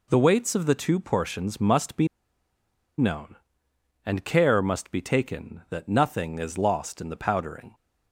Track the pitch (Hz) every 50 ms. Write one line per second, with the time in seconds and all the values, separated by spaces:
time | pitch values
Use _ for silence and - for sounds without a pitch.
0 | _ _ - 127 127 165 190 240 233 - - 202 170 151 139 - - - 170 190
1 | - - - 95 82 - - 87 90 104 104 - 104 101 120 147 - - - -
2 | 160 160 _ _ _ _ _ _ _ _ _ _ _ _ _ _ _ _ _ -
3 | 131 101 80 73 76 - - _ _ _ _ _ _ _ _ _ _ _ _ _
4 | _ 104 98 92 - - - 165 175 147 113 101 95 98 92 - - - - 92
5 | - - 131 131 127 - - 76 78 - 85 85 - _ 87 85 - - 101 127
6 | 151 - - 110 85 80 80 80 82 80 82 95 98 104 95 73 - - - -
7 | 90 80 - - - 110 104 92 85 76 - - - - - _ _ _ _ _
8 | _ _